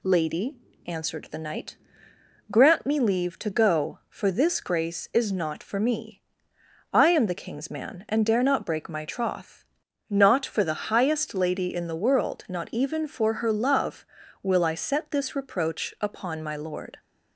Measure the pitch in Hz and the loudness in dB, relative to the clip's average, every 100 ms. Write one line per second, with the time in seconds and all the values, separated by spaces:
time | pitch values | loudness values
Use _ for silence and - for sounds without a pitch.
0 | 190 180 160 165 240 - _ _ - 165 | 2 2 2 -2 -4 -6 _ _ -8 -6
1 | 156 156 - 165 156 175 - - _ _ | -6 -8 -10 -10 -8 -8 -10 -18 _ _
2 | - _ _ _ _ 220 285 330 - 294 | -20 _ _ _ _ 6 6 6 0 0
3 | 226 185 180 - 214 214 220 165 147 147 | 2 2 -2 -4 -4 2 4 2 0 -8
4 | _ - 196 180 330 - - 170 165 175 | _ -2 -2 2 0 0 -2 -2 -2 -6
5 | - 233 220 190 156 151 - 196 226 208 | -2 0 0 -2 -2 -6 -6 -2 0 -2
6 | - - _ _ _ _ _ _ _ 208 | -6 -18 _ _ _ _ _ _ _ 4
7 | 311 339 208 175 - 151 - 147 87 175 | 6 4 2 -2 -8 -10 -8 -8 -8 -10
8 | - 220 220 226 262 277 - 156 - 156 | -2 0 2 2 2 0 -2 -4 -4 -8
9 | 151 - 233 - - - _ _ _ _ | -8 -4 -4 -4 -14 -20 _ _ _ _
10 | _ 202 202 262 - - 165 156 - 226 | _ 6 6 6 0 0 0 -2 0 2
11 | 269 302 - 190 180 185 180 175 170 165 | 2 0 -2 0 0 0 -2 -2 -4 -2
12 | 220 269 90 - - 180 170 233 262 311 | 2 2 0 -6 -6 -6 -4 -2 -2 -2
13 | 311 - 220 220 233 214 247 262 156 - | -6 -2 -2 0 -2 0 0 0 0 -6
14 | _ - - - 196 185 165 165 - 285 | _ -20 -20 -8 2 2 2 -2 -2 -2
15 | - 285 277 277 277 190 160 160 - - | 0 -4 -2 -6 -6 -2 -2 -2 -8 -4
16 | 202 - 180 160 156 151 156 151 - - | -6 -4 -6 -6 -6 -6 -6 -8 -10 -16
17 | _ _ _ | _ _ _